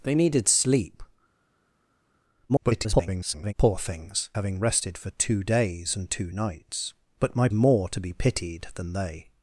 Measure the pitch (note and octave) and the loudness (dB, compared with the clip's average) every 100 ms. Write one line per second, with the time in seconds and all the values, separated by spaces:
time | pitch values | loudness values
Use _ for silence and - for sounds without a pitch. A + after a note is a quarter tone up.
0 | C3 D3+ E3+ C#3+ G#2 - C3 C3+ E2 - | 0 2 4 4 4 2 4 2 0 -10
1 | - _ _ _ _ _ _ _ _ _ | -20 _ _ _ _ _ _ _ _ _
2 | _ _ _ _ _ C3+ - A2+ A2 - | _ _ _ _ _ 0 2 0 2 2
3 | E2+ F#2 - D2+ G#2 G2+ A#2+ F#2 - D#2+ | 2 -6 -6 -6 -6 2 2 2 -6 -8
4 | D#2+ - - - G2 F#2+ A2+ - F#2+ F2+ | -6 -8 -6 -4 -4 0 0 0 -4 -8
5 | G2 - - G#2+ F#2+ A2+ G#2 F2 E2+ G#2 | -12 -4 -2 0 2 0 0 -4 -6 -6
6 | F#2 - F2+ F#2 A2 - _ - - _ | -6 -6 -6 -4 -6 -6 _ -10 -10 _
7 | _ _ B2+ A#2+ B2 G#2+ C3 A#2+ F#2 - | _ _ -2 2 2 4 6 6 2 -6
8 | F2+ - - - E2+ E2 - - F2 F#2 | -6 0 0 0 -8 -10 -12 -10 -6 -4
9 | F#2 D#2+ - _ | -6 -8 -16 _